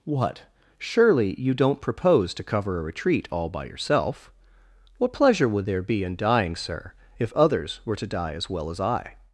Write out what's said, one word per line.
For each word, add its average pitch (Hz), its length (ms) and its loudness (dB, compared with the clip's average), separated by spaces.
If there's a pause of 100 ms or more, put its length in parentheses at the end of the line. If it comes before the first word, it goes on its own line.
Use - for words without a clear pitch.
"What! 127 400 -2 (340)
Surely 160 600 2
you 131 140 0
don't 135 260 2
propose 123 540 2
to - 100 -10
cover 98 360 -2
a 80 40 -4
retreat 113 460 -2
all 85 200 -2
by 71 160 -8
yourself?" - 680 -2 (640)
"What 247 160 0
pleasure 202 380 4
would 104 180 0
there 95 160 -2
be 101 220 -2
in 90 140 -4
dying, 104 380 2
sir, - 380 -10 (240)
if 117 160 -4
others 127 520 2
were 110 100 -2
to 101 180 -8
die 85 200 -4
as 82 160 -10
well 82 220 -6
as 92 100 -8
I?" 107 340 -4 (180)